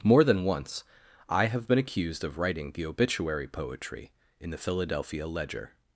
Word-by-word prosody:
More 120 +9 +10
than 95 -11 +4
once 95 0 -2 0.5
I 110 - +5
have 115 0 -2
been 125 - +6
accused 95 - -1
of 80 0 -5
writing 80 -5 -1
the 85 +1 -6
obituary 80 - 0
poetry 65 +1 -9 0.3
in 85 - -9
the 80 - -7
Philadelphia 85 -3 -3
Ledger." 80 -3 -6
85 Hz, 160 wpm, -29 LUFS, 80-110 Hz, 0.5 s, More